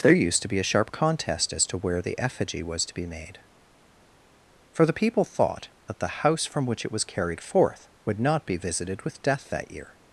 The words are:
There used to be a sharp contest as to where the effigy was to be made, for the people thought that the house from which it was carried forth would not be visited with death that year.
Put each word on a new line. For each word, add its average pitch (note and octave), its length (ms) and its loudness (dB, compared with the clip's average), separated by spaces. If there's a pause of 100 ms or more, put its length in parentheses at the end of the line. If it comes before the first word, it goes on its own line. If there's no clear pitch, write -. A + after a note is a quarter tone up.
There D#3 140 8
used F#2+ 260 2
to - 60 -8
be G2+ 100 0
a F#2+ 60 2
sharp - 280 2
contest D#3 600 -2
as E2 140 2
to F#2+ 100 -6
where F2+ 240 0
the F#2+ 160 -4
effigy G2+ 460 -4
was E2 240 -2
to - 60 -14
be F2+ 120 -4
made, E2 340 -12 (1300)
for E3 140 4
the D#3+ 80 0
people A3 320 2
thought - 420 0 (200)
that - 120 -8
the F2+ 80 -2 (160)
house D#3+ 220 4
from C#3+ 200 -2
which A#2 200 -2
it - 60 -6
was A2 120 -2
carried E2+ 380 -4
forth - 480 2 (160)
would G#2 120 0
not C#3+ 280 0
be F#2 100 -2
visited F2+ 460 -6
with - 200 -10
death C#3 300 -2
that - 220 -6
year. - 260 -16 (140)